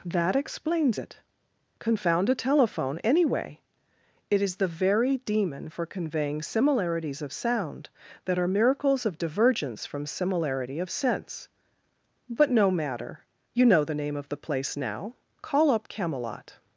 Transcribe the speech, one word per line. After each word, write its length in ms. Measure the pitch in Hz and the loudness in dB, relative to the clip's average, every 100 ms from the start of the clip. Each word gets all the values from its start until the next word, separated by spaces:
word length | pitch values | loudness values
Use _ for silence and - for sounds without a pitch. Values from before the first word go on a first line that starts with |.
"That 300 | 180 170 170 | -2 0 2
explains 640 | 247 285 - 302 339 285 208 | 0 -2 -6 -2 2 2 0
it. 220 | 117 - _ _ _ _ _ _ | -8 -16 _ _ _ _ _ _
Confound 500 | 220 220 180 170 208 | -2 0 2 2 2
a 60 | 262 | 0
telephone, 640 | 254 294 233 - 135 151 | 2 4 2 2 -4 -2
anyway. 600 | 220 320 311 143 - 151 _ _ _ _ _ _ _ | 2 2 2 0 -4 -12 _ _ _ _ _ _ _
It 120 | 202 | 0
is 160 | 196 185 | 0 0
the 100 | 185 | -2
very 500 | 165 190 208 254 269 | 2 2 2 2 0
demon 520 | - 214 190 139 151 | 0 0 0 -4 -10
for 180 | - 165 | -6 -6
conveying 540 | 190 160 156 147 151 | -4 -4 -2 -2 -2
similarities 800 | 151 220 277 262 175 165 160 139 | -2 0 2 2 0 -2 -4 -6
of 100 | 143 | -8
sound 580 | - 233 240 160 131 - _ - - - | -4 -2 -2 -4 -8 -14 _ -20 -10 -2
that 120 | 180 | 0
are 100 | 180 | 2
miracles 580 | 190 233 277 277 269 214 | 2 2 2 0 0 -2
of 120 | 160 | -2
divergence 680 | 165 160 240 240 135 107 - | -4 4 2 4 -4 -6 -8
from 200 | 143 147 | -6 -6
similarity 720 | - 185 180 156 135 127 143 | -4 -2 0 0 -2 -4 -4
of 120 | 180 | -6
sense. 580 | - 262 160 - - - _ _ _ _ _ _ _ - | -2 0 0 -4 -16 -18 _ _ _ _ _ _ _ -10
But 220 | 233 294 | 0 2
no 180 | 233 196 | 4 2
matter, 520 | 180 147 120 123 - _ _ _ | 2 -2 -4 -8 -12 _ _ _
you 120 | 240 247 | 4 6
know 180 | 175 | 6
the 120 | 151 147 | 4 -2
name 200 | 147 147 | -2 -4
of 120 | 139 | -6
the 100 | 143 | -8
place 380 | - 139 135 139 | -2 -2 -2 -4
now. 400 | 123 107 196 - _ _ | -4 -4 -8 -12 _ _
Call 300 | - 277 320 | -2 2 4
up 160 | 220 _ | 2 _
Camelot." 720 | - 170 135 120 - - - _ | -6 -4 -2 -6 -8 -14 -20 _